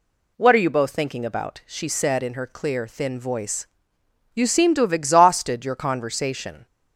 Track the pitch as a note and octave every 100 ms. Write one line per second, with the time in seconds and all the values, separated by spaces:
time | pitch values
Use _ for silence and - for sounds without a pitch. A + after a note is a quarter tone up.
0 | _ _ _ _ A#3 A#3 E3+ D3 C#3 -
1 | C#3+ B2 A#2 G#2+ G#2+ - _ - D3+ -
2 | D3 C3 B2 B2 B2+ - D#3 B2+ A2+ -
3 | C#3 B2+ B2+ A#2+ G#2 - - _ _ _
4 | _ _ _ - A#3+ - F4 D4 A3+ E3
5 | C#3+ E3+ F3+ - - A#2+ C3 B2+ C#3+ B2+
6 | A2+ - C#3 C3 - D2+ - _ _